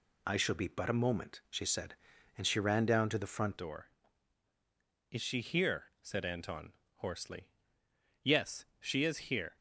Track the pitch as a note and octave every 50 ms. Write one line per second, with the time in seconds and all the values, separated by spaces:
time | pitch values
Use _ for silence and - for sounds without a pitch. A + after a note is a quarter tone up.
0 | _ _ _ _ _ - G2+ F#2+ - - G2 E2 F#2 E2+ - - F2+ - A#2 A#2+
1 | A#2 B2 A#2+ F#2 - - - - _ _ - - F2+ - - - F2 E2+ - _
2 | - - - - - - _ - G2 - - A2 G2 G#2 G#2 A2+ A2+ G#2+ A2+ A2
3 | A2 A2 A2+ G2+ G2 - - - A2 G#2 F#2 - F2+ D#2+ D2+ D#2 - _ _ _
4 | _ _ _ _ _ _ _ _ _ _ _ _ _ _ _ _ _ _ _ _
5 | _ _ - A#2+ - - - B2 A2 - - E3+ F#3 D#3 F#2 D2+ - - _ _
6 | _ - - G2+ F#2 F2+ F2 E2+ E2 - E2+ D#2 D#2+ - - _ _ _ _ _
7 | - F#2+ E2+ - - - F2+ F2+ F#2+ _ _ _ _ _ _ _ _ _ _ _
8 | _ _ _ _ _ C3 D3+ C#3 G2+ - - - - _ _ _ - - - C3+
9 | D3 E3 D3+ - - - C3+ G#2+ E2 D#2+ - _